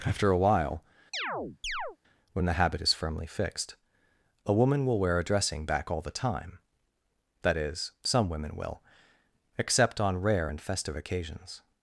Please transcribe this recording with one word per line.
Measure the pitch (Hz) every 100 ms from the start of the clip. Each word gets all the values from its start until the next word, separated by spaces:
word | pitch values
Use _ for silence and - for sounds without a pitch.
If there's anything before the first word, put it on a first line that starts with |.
After | - - 104
a | 90
while, | 98 107 71 76 _ _ _ 640 - 508 - - - - 659 349 _ _ _
when | - 90
the |
habit | 82 85 82
is | 82
firmly | - 80 80 80
fixed, | - 95 - - - _ _ _ _ _ _ -
a |
woman | 104 127 143 131
will | 110
wear | 92 87
a |
dressing | 85 101 - 73 78
back | 76 -
all | 80
the | 76
time | - 127 82 87 - _ _ _ _ _ _ _ _
that | 87 80
is, | 76 78 - _
some | - 127 98
women | 78 76 90
will, | 87 - _ - _ _ _ _ _ -
except | - - 117 -
on | 101 92
rare | 101 98 78
and | 76
festive | - 92 - 73
occasions. | - 90 82 78 - - _ _